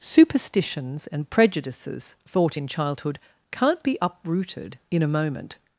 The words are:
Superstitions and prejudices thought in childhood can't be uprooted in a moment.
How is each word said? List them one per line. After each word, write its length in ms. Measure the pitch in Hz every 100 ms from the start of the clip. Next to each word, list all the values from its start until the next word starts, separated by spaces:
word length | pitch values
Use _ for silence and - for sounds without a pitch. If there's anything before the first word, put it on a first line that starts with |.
Superstitions 1000 | - - 320 269 - - - - 127 147 -
and 220 | 147 151
prejudices 840 | - 226 165 131 - 143 - - - _
thought 320 | 190 165
in 120 | 151 139
childhood 520 | - 147 143 151 143 _ _ _
can't 300 | - 262 349
be 160 | - 262
uprooted 760 | 180 - 170 175 185 - 82 135 _
in 120 | 170
a 40 | 151
moment. 500 | 151 156 135 - - _